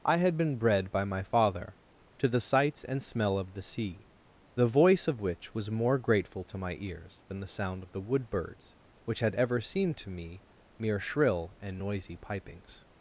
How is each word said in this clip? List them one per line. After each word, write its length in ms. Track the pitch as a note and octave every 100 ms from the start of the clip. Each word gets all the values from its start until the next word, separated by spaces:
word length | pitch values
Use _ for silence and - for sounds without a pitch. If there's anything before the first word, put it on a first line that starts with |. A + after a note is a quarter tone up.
I 120 | - E3+
had 200 | F3+ D#3+
been 200 | D#3+ B2
bred 340 | A2+ G2+ F#2+
by 120 | G2
my 200 | G2 F#2+
father 540 | G2 A#2+ G#2+ F2+ - - _ _ - -
to 100 | C3
the 140 | A#2+
sights 420 | - C3+ D3 -
and 180 | - C3+
smell 380 | - A#2 G#2 G2
of 140 | F#2+
the 80 | G2
sea, 460 | - - G#2 E2+ - _ _ _ _
the 120 | - A#2+
voice 400 | B2 F3+ F#3+ -
of 120 | B2
which 360 | G2 E2+ -
was 160 | A2+ G#2
more 260 | A2 A#2+ C3+
grateful 460 | A#2 G#2 F2+ G2
to 140 | F2+ G2
my 200 | F#2 E2+
ears 440 | G2+ D#2+ E2+ - -
than 120 | G2
the 80 | G2
sound 340 | - F#2+ F#2
of 100 | F#2
the 100 | G2
wood 280 | G2+ C3+ A#2+
birds 460 | G2 - - - - - _
which 160 | - A2+
had 140 | A2+
ever 260 | G#2+ A#2+ B2
seemed 360 | - F#3+ F#3+ D3
to 120 | -
me 320 | F2+ E2 F2+ - _ _ -
mere 220 | A2 G#2
shrill 560 | - C#3+ C#3 F2 E2 -
and 180 | G2+ F#2+
noisy 400 | G2 G2+ - F2
pipings. 680 | - G2+ - F2 - - _ _